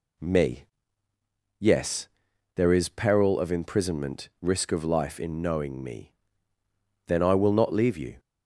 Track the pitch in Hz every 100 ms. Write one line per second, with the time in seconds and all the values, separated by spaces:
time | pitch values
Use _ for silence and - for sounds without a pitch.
0 | _ _ 80 92 71 62 - _ _ _
1 | _ _ _ _ _ _ 107 73 - -
2 | - _ _ _ _ - 87 90 87 -
3 | 113 104 98 98 85 87 80 107 90 78
4 | 69 69 - _ 87 95 - 87 80 82
5 | 73 - 82 80 85 80 71 65 65 55
6 | 50 _ _ _ _ _ _ _ _ _
7 | - 85 87 95 104 104 - 101 123 82
8 | 62 - _ _